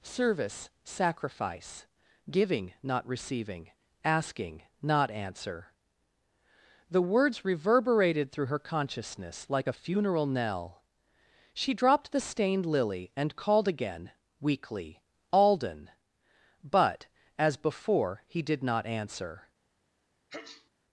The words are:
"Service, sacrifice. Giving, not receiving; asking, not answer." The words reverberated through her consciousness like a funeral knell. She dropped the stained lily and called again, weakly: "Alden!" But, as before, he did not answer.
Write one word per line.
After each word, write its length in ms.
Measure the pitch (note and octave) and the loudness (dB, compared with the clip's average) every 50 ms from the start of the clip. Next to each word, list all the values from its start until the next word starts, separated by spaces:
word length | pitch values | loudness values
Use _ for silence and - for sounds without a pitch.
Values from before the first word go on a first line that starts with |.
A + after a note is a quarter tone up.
| - | -16
"Service, 680 | - - - B3 A#3 G#3 D3+ A2+ G2+ - - - - _ _ _ | -10 -2 0 2 2 2 0 -2 -4 -6 -12 -16 -18 _ _ _
sacrifice. 1000 | - - - F#3 E3+ D#3+ - - C3+ - - A2 F#2 F2 E2+ - - - - - _ _ _ _ _ _ _ _ | -16 -2 0 0 0 0 -2 -6 -8 -4 -4 -4 -4 -4 -8 -14 -16 -18 -18 -20 _ _ _ _ _ _ _ _
Giving, 460 | - C#3+ F#3 G#3+ F#3 E3+ A2+ F#2 F2+ - _ | -2 0 2 2 2 0 -2 -2 -8 -12 _
not 240 | - C3 C3 B2 - | -6 -2 -2 -2 -2
receiving; 640 | A2+ B2+ A#2+ - - C#3 A#2+ A2 G#2 F#2 E2+ D#2+ - _ _ _ _ _ _ - | -4 -8 -8 -6 -6 -4 -4 -4 -6 -8 -12 -12 -18 _ _ _ _ _ _ -2
asking, 600 | D#3+ D#3+ D#3+ D#3+ - - - G2 E2+ D#2 D#2 - _ _ _ | 0 0 0 -2 -4 -8 -8 -8 -8 -8 -14 -18 _ _ _
not 300 | C#3 D3 D3+ D3 C#3+ A#2+ | -2 0 2 2 2 0
answer." 640 | G#2+ G#2+ G2+ F#2 F2+ - - G#2 F2 E2 F2+ - _ _ _ _ _ _ _ _ _ _ _ _ _ _ _ _ _ _ _ _ _ _ _ _ | -2 -6 -8 -8 -8 -8 -8 -8 -8 -10 -14 -20 _ _ _ _ _ _ _ _ _ _ _ _ _ _ _ _ _ _ _ _ _ _ _ _
The 140 | E3 F#3 F3+ | 2 2 2
words 420 | F3 G3+ A#3+ C#4 D4 A3+ - - | 4 4 4 4 4 2 -2 -2
reverberated 880 | F#3+ F#3 D#3 D3+ G3+ A#3 B3+ A3 B3+ A#3 A3 F#3+ F3 D#3+ D3+ C#3+ C3+ | -2 -2 0 2 4 4 4 4 4 4 6 4 4 4 2 0 -2
through 160 | - - C#3+ | -2 -4 -2
her 100 | B2 D3 | 0 -2
consciousness 920 | C#3+ _ - E3 D#3 C#3+ C3 - B2+ A2 - - - F#2 E2+ - - - | -4 _ -2 -2 -2 -2 -2 -6 -8 -10 -10 -10 -12 -12 -12 -12 -14 -6
like 220 | - C#3 C3+ C3 | -2 -2 0 0
a 60 | C#3 | -2
funeral 520 | - - - - F3+ G#3 G#3 G3 F3+ D#3+ D3+ | -6 -6 -6 -2 0 0 2 2 2 0 0
knell. 600 | C#3 C3 B2+ A#2 A2 G2 F2+ F2 F2 F2+ _ _ _ _ _ _ _ _ _ _ _ _ _ _ _ | 0 0 0 0 0 -2 -4 -6 -10 -14 _ _ _ _ _ _ _ _ _ _ _ _ _ _ _
She 220 | _ - - - B3+ | _ -6 -4 -4 0
dropped 380 | - B3 B3+ C#4 D4 - - | 2 4 4 4 4 2 -2
the 80 | - C#4 | -4 -4
stained 440 | - - - - G#3 F#3+ F#3+ F#3+ F3+ | -4 -2 -2 0 0 2 2 0 0
lily 460 | E3 D3+ C#3 A#2+ G#2 F#2+ F#2 F2+ - _ | 2 2 2 2 2 -2 -6 -8 -8 _
and 180 | C#3 C#3+ D3+ - | -2 -2 -2 -4
called 320 | - - G#3 G#3 G#3+ G#3 | -4 0 4 4 4 4
again, 460 | G3+ E3+ C3+ B2 G2+ F2 E2+ F2 G2+ _ _ _ _ _ _ | 2 -2 -2 -4 -4 -4 -8 -12 -14 _ _ _ _ _ _
weakly: 640 | C3+ D3 C#3+ - - - A2+ G2 E2+ D#2 D#2+ _ _ _ _ _ _ _ | 0 0 0 0 -4 -8 -8 -8 -8 -8 -14 _ _ _ _ _ _ _
"Alden!" 580 | - G3 G3+ G#3 G3+ D#3 B2+ F#2 D#2+ D2+ - - _ _ _ _ _ _ _ _ _ _ _ _ _ _ | 4 6 6 6 4 2 0 -6 -6 -8 -16 -20 _ _ _ _ _ _ _ _ _ _ _ _ _ _
But, 440 | - C#3 - G3 D#3+ G2+ - - - _ _ _ _ _ _ | -8 2 4 4 4 4 2 -4 -16 _ _ _ _ _ _
as 200 | - D#3 D#3 C#3 | 0 2 2 2
before, 680 | - - D#3 - - - - G#3 D#3 G#2+ F2+ F#2+ - _ _ | 0 -2 -4 -4 -2 0 2 2 4 2 0 -2 -8 _ _
he 120 | - E3+ | -6 -6
did 220 | D3 D3 D#3 C3+ | -2 -2 -2 -2
not 240 | C3+ B2+ A#2 A2+ - | 0 0 0 0 -2
answer. 640 | A2 A2+ A2 G#2+ G2+ - - F#2+ E2+ D#2 - - _ _ _ _ _ _ _ _ _ _ _ _ _ _ _ _ _ - - - - - - _ _ _ _ _ _ | -2 -4 -4 -4 -6 -8 -8 -8 -10 -10 -14 -20 _ _ _ _ _ _ _ _ _ _ _ _ _ _ _ _ _ -16 -16 -16 -16 -20 -20 _ _ _ _ _ _